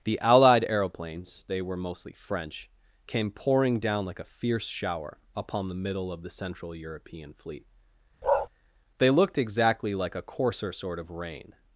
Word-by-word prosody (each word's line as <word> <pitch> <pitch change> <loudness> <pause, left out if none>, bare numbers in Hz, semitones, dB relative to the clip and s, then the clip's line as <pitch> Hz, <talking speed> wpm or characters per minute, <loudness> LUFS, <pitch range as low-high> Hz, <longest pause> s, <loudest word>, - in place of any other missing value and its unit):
The 110 0 -1
allied 125 0 +9
aeroplanes, 90 -4 -4
they 95 0 -3
were 95 0 -6
mostly 90 0 -8
French, 85 -6 -8 0.3
came 110 -3 -2
pouring 130 +2 +2
down 105 -2 -1
like 90 - -10
a - - -10
fierce 115 -3 -3
shower - - -5 0.2
upon 100 -2 -5
the 90 - -8
middle 95 0 -4
of 85 -1 -10
the 90 - -10
Central 90 -3 -9
European 80 -1 -13
fleet. - - -14 1.3
They 130 0 +7
looked 175 +2 +4
exactly 115 -3 +2
like 90 -3 -4
a - - -6
coarser - - -2
sort 90 -3 -6
of 85 +1 -11
rain. 85 -1 -11
95 Hz, 160 wpm, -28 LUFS, 85-115 Hz, 1.3 s, allied